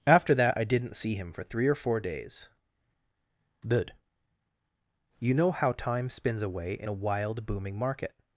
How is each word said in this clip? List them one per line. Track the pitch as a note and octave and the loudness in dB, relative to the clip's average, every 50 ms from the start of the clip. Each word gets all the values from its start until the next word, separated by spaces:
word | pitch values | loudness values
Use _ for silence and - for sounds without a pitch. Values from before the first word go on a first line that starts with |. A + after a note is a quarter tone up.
| _ | _
After | B2+ D#3+ F3 - - C#3+ | 8 8 8 8 4 4
that | B2+ A#2+ A#2+ - | 6 6 4 4
I | - A2+ | 0 0
didn't | G#2+ B2+ A#2+ B2 - - | 2 2 0 0 -2 -6
see | - - A2 G#2+ | -4 -2 -2 -2
him | G#2 F#2 F2 | -2 -6 -8
for | D#2+ - F#2 | -8 -10 -10
three | _ - A#2 B2+ | _ -2 0 2
or | C#3 C#3+ | 2 2
four | - - B2 A2+ A2 | 0 0 -2 -2 0
days; | G2 F2+ D#2+ C#2 A1 G1+ - - - - _ _ _ _ _ _ _ _ _ _ _ _ _ _ _ _ _ _ _ _ _ _ - | -2 -4 -6 -6 -8 -12 -14 -16 -18 -20 _ _ _ _ _ _ _ _ _ _ _ _ _ _ _ _ _ _ _ _ _ _ -2
good | A2+ A#2+ A#2 F2+ - - _ _ _ _ _ _ _ _ _ _ _ _ _ _ _ _ _ _ _ _ _ _ _ _ _ | 0 0 0 0 -2 -10 _ _ _ _ _ _ _ _ _ _ _ _ _ _ _ _ _ _ _ _ _ _ _ _ _
you | A#2+ B2 C3 | 0 2 2
know | D3 E3+ F#3 | 4 2 2
how | F3 - D3+ B2+ | 2 2 0 0
time | A#2+ - - B2 A#2+ B2 B2 B2+ | 0 -2 -4 -2 -2 -2 -4 -6
spins | - - - B2 A2+ A2 | -8 -4 -2 -2 -2 0
away | G#2+ G2 F2+ F2+ E2+ F2+ G2+ | -4 -4 -4 -4 -4 -6 -6
in | - G#2 | -6 -6
a | A2 | -6
wild | G2+ G2 G2+ G#2 G2+ G2+ G#2 G#2+ A2+ A#2 G#2+ | -6 -4 -2 -2 -2 -2 -2 -4 -4 -6 -6
booming | - G#2+ G2+ F#2+ G2 G2 | -6 -6 -4 -4 -6 -6
market. | G#2 G#2 A2 - - - - _ _ _ _ _ | -4 -4 -4 -4 -6 -8 -10 _ _ _ _ _